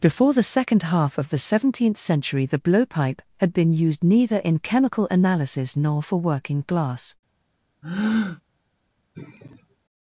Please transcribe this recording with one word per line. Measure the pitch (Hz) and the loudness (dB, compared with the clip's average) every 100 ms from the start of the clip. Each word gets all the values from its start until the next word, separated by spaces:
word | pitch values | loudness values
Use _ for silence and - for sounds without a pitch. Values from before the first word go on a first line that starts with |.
Before | 170 - 269 | 2 4 2
the | 254 | 4
second | - 262 254 220 | 2 0 2 0
half | 165 170 143 - | 2 0 0 -2
of | 143 | -4
the | 147 | 0
seventeenth | - 214 269 - 233 208 | 2 2 0 0 0 0
century | - 156 - 139 135 | 0 0 0 -2 -2
the | 143 | -2
blowpipe | 170 196 254 160 135 147 _ _ | 2 2 0 -2 -4 -4 _ _
had | 180 | -2
been | 180 165 | 2 2
used | 160 165 151 | 2 0 0
neither | 170 220 247 214 | 2 4 2 -2
in | 170 160 | -2 -2
chemical | - 240 269 - 196 | 0 0 0 0 0
analysis | 185 185 180 135 139 131 143 | 2 2 0 -2 -4 -4 -2
nor | 151 147 | -2 -2
for | - 180 | -2 -4
working | 170 139 - 143 143 | -2 -4 -4 -6 -2
glass. | 175 139 127 - - _ _ _ _ _ _ 151 190 214 220 202 156 _ _ _ _ _ _ _ - - - - - _ _ _ _ | -2 -2 -6 -10 -12 _ _ _ _ _ _ -10 -4 -2 0 -2 -8 _ _ _ _ _ _ _ -20 -20 -20 -20 -20 _ _ _ _